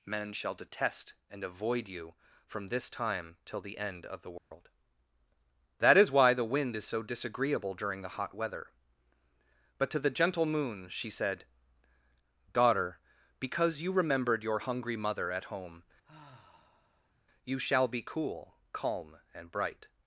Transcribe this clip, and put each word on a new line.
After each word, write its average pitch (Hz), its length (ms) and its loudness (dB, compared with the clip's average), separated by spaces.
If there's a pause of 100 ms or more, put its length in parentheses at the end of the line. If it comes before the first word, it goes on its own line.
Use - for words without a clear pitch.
Men 104 280 -4
shall 98 220 -4
detest - 580 -6 (160)
and 101 140 -8
avoid 104 440 -2
you 85 260 -10 (340)
from 101 200 -6
this 120 220 -4
time 92 560 -4
till 104 160 -6
the 98 160 -12
end 92 280 -6
of 92 160 -10
the 92 100 -10
world.' 87 380 -16 (1080)
That 131 180 8
is 196 140 8
why 131 240 8
the 123 100 2
wind 127 300 0
is 107 100 -4
so 113 160 -2
disagreeable 113 720 -2
during 98 280 -4
the 92 140 -8
hot 101 200 -4
weather. 101 360 -6 (1040)
"But 135 140 0
to 156 80 0
the 135 120 2
gentle 170 340 2
Moon 127 440 -2
she - 200 -6
said: 101 360 -2 (1080)
'Daughter, 101 460 4 (400)
because 156 420 0
you 175 100 -2
remembered 131 520 2
your 110 160 0
hungry 120 380 -2
mother 104 340 -2
at 92 140 -4
home, 87 400 -10 (1600)
you 131 140 -2
shall 131 280 4
be 117 140 -2
cool, 113 560 -6 (160)
calm, 85 460 -4 (140)
and 85 180 -12
bright. 98 360 -2 (200)